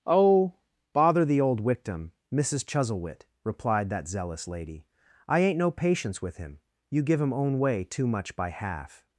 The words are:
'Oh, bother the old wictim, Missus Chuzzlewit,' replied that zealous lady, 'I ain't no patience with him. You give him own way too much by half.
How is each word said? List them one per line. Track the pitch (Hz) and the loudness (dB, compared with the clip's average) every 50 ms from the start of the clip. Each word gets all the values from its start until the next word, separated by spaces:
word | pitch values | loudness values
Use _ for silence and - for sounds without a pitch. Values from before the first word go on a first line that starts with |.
| _ | _
'Oh, | - 165 190 196 196 196 190 190 180 - _ _ _ _ _ _ _ _ | 4 4 6 8 8 8 6 4 2 -2 _ _ _ _ _ _ _ _
bother | 143 156 170 160 175 165 | 4 4 6 6 4 4
the | 147 147 139 | 4 4 4
old | 135 131 127 107 | 4 2 2 0
wictim, | 104 120 123 - _ 110 92 80 82 82 _ _ _ _ | 0 -2 -2 -2 _ -8 -8 -8 -10 -12 _ _ _ _
Missus | 123 139 143 - 147 135 - | -2 -2 -2 -2 -4 -6 -6
Chuzzlewit,' | - - 147 135 110 110 92 85 82 71 _ - _ _ _ _ | -2 -2 -2 0 0 -2 -6 -6 -8 -10 _ -20 _ _ _ _
replied | 110 104 - - 120 110 107 104 95 | -6 -6 -4 -2 0 0 0 0 -2
that | 104 95 73 | -4 -6 -6
zealous | 80 92 101 90 87 82 78 - | -6 -6 -6 -6 -6 -8 -10 -10
lady, | 87 87 85 82 78 80 76 - _ _ _ _ _ _ _ _ | -10 -8 -8 -8 -10 -12 -16 -18 _ _ _ _ _ _ _ _
'I | - 147 170 | -2 0 2
ain't | 185 196 170 165 | 2 2 2 2
no | 175 175 | 0 0
patience | 165 - 170 175 180 - - 107 95 - | -2 0 0 0 0 0 -2 -6 -6 -6
with | - 87 - | -8 -10 -8
him. | - 85 73 71 73 _ _ _ _ _ _ | -10 -14 -14 -14 -18 _ _ _ _ _ _
You | 139 151 143 | -2 -2 2
give | 135 160 147 | 2 0 2
him | 151 139 123 | 2 -2 0
own | 135 139 139 135 131 | 0 0 0 0 0
way | 135 139 120 98 92 | 0 0 0 -2 -4
too | _ - - 131 | _ -4 -2 -2
much | 120 113 101 92 - - | 0 0 -2 -4 -8 -6
by | - 90 | -6 -6
half. | 87 82 - 104 98 90 76 71 - - - _ _ _ | -6 -6 -8 -8 -6 -6 -8 -10 -14 -18 -20 _ _ _